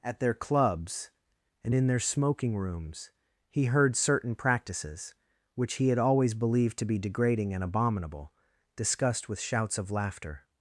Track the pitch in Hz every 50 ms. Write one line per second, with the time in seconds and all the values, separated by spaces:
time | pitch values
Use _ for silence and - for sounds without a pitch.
0 | - 120 117 _ 131 123 113 - - - 147 143 135 110 90 82 82 - - -
1 | - - _ _ _ _ _ _ _ _ _ _ - 113 123 131 131 127 127 120
2 | - - - 147 139 143 143 - - 120 110 101 95 92 87 85 80 78 80 -
3 | - - _ _ _ _ _ _ _ _ _ 147 139 120 123 147 143 135 123 -
4 | - - 143 - - 120 113 - - 131 123 117 _ - 90 - - 78 76 90
5 | - - - _ _ _ _ _ _ _ _ 123 123 113 - - 135 131 123 120
6 | 117 131 135 135 131 120 110 110 117 113 117 123 120 117 - - 120 107 113 101
7 | 95 104 95 120 120 120 120 107 104 101 95 92 92 87 87 110 117 117 107 98
8 | - 76 76 73 73 - _ _ _ _ _ _ _ _ _ - 113 - - -
9 | 135 127 117 - - - 107 - - - 127 113 110 104 - - 95 95 104 104
10 | 101 98 - - - 80 73 69 _ _ _ _